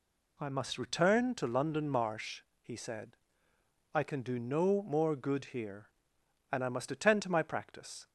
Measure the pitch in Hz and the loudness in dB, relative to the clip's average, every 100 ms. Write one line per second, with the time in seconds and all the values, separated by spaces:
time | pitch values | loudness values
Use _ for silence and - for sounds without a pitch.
0 | _ _ _ _ 143 135 - - 120 - | _ _ _ _ -4 -2 -2 -6 -4 4
1 | 175 226 247 240 131 120 156 151 151 131 | 6 6 4 -2 0 2 2 0 2 2
2 | 113 110 - - _ _ - 113 - 110 | 0 -2 -10 -12 _ _ -12 -10 -8 -8
3 | 113 _ _ _ _ _ _ _ _ 156 | -10 _ _ _ _ _ _ _ _ -2
4 | 143 143 120 123 120 147 185 202 202 147 | -2 -4 -4 -4 -2 2 2 2 0 0
5 | 160 143 139 139 - 127 107 101 - _ | 2 0 -2 -2 -2 -6 -6 -10 -18 _
6 | _ _ _ _ _ 135 127 123 - 139 | _ _ _ _ _ -2 0 -2 -6 2
7 | 208 214 185 170 156 120 - - - - | 4 4 2 0 0 -4 -6 -16 -14 -16
8 | - | -16